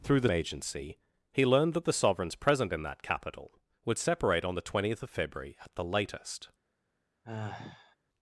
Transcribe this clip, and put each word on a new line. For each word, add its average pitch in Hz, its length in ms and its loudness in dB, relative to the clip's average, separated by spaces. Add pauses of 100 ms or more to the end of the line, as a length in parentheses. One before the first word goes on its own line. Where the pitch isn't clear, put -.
Through 139 180 4
the 123 100 4
agency 76 680 -4 (320)
he 135 140 4
learned 147 300 4
that 170 100 -2
the 156 80 2
sovereigns 92 420 2
present 127 380 2
in 78 100 -2
that 71 200 -8
capital - 480 -6 (340)
would 113 140 0
separate 117 460 2
on 90 100 -2
the 87 60 -2
twentieth 104 420 -2
of - 80 -12
February 71 500 -6
at - 140 -20
the 87 100 -4
latest. - 640 -4 (1700)